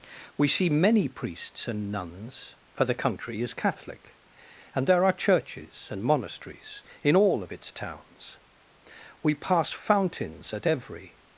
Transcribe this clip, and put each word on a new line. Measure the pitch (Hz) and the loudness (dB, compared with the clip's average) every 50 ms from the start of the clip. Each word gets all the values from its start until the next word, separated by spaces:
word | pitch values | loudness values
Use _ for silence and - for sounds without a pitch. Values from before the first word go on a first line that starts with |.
| - - - - - - _ | -20 -18 -18 -18 -18 -12 _
We | - 147 | 2 2
see | 143 - - 190 170 | 2 4 2 2 4
many | 151 151 170 214 233 220 175 | 4 4 6 6 6 4 2
priests | 127 - - - 101 82 - - - _ - - | 2 -2 -4 -6 -6 -6 -8 -12 -14 _ -8 -6
and | 117 110 104 104 101 | -4 -4 -2 -2 -2
nuns, | 104 101 90 85 87 95 107 127 - - - - - _ _ _ _ | -2 -4 -4 -6 -8 -10 -12 -12 -12 -14 -16 -18 -20 _ _ _ _
for | - 131 | 0 2
the | 117 120 | 2 2
country | - - 131 101 - - - 113 104 | 0 0 -2 -2 -2 -6 -6 -4 -4
is | 120 123 - | -4 -4 -4
Catholic, | - - 202 - - - - - - - - - _ _ _ _ - - - - - - - - | -2 -2 -2 -2 -2 -12 -14 -14 -14 -18 -20 -20 _ _ _ _ -20 -20 -20 -20 -20 -20 -4 -2
and | 135 135 | 0 4
there | 185 185 175 185 | 4 4 6 6
are | 190 185 | 4 2
churches | - - - 190 151 - - - - 78 - - - - - | 2 4 4 4 4 2 -4 -12 -12 -14 -14 -16 -18 -10 -8
and | 110 98 | -6 -2
monasteries | 107 131 151 135 101 82 - - - 80 71 - - - - - _ - - - - | 2 2 2 2 2 -6 -10 -12 -12 -14 -14 -14 -16 -16 -16 -16 _ -20 -20 0 2
in | 143 156 | 4 6
all | 185 208 196 156 110 92 | 6 6 6 4 2 -2
of | 87 | -6
its | 90 90 - - | -10 -12 -12 -14
towns. | - - - 87 78 - - _ - - - - - - _ _ _ _ _ _ _ _ _ - - - - - - _ | -10 -8 -8 -8 -8 -12 -16 _ -20 -18 -18 -18 -18 -20 _ _ _ _ _ _ _ _ _ -20 -20 -20 -20 -20 -20 _
We | - 156 151 | 0 0 0
pass | - - - 185 170 156 - - | 0 0 2 2 2 2 0 -6
fountains | - - - 208 202 196 175 - - 104 82 80 82 - - - | -10 2 2 4 4 4 0 -2 -4 -8 -8 -8 -12 -10 -8 -8
at | 107 - | -2 0
every | - 160 131 - - 85 85 92 - - _ _ _ _ | 0 0 0 -4 -10 -12 -12 -14 -16 -20 _ _ _ _